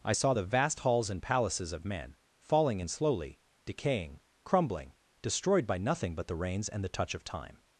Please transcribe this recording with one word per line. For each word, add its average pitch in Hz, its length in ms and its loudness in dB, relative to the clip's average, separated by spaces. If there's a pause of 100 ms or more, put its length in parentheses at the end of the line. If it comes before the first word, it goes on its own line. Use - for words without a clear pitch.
I 107 100 2
saw 135 220 4
the 104 120 2
vast 127 360 2
Halls 120 300 2
and 90 100 -4
Palaces 95 520 0
of 80 120 -8
men 85 320 -6 (220)
falling 143 420 2
in 87 100 -4
slowly, 92 520 -2 (240)
decaying, 101 560 -4 (240)
crumbling, 95 500 0 (280)
destroyed 170 440 2
by 98 120 0
nothing 98 360 0
but 82 140 -6
the 87 80 -2
rains 92 320 -2
and 101 160 -4
the 92 40 -4
touch - 260 -2
of - 100 -10
Time. - 360 -10 (200)